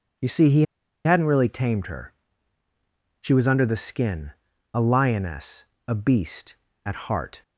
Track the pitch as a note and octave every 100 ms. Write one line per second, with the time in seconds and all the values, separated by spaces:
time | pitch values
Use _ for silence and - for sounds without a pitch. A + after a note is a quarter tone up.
0 | _ _ B2+ - D#3 C#3+ D#3 _ _ _
1 | D#3+ F3 D#3 C#3+ A#2+ - B2+ G#2+ - C#2
2 | A#1+ _ _ _ _ _ _ _ _ _
3 | _ _ - C3 B2+ C3 B2 A2+ - -
4 | A#2 E2+ D2 - _ _ _ A#2+ A#2 B2+
5 | C3+ G#2+ F#2 C#2+ - - _ _ - G#2+
6 | G#2+ B2 - - - - _ _ G#2 F#2+
7 | - G2 C2 - _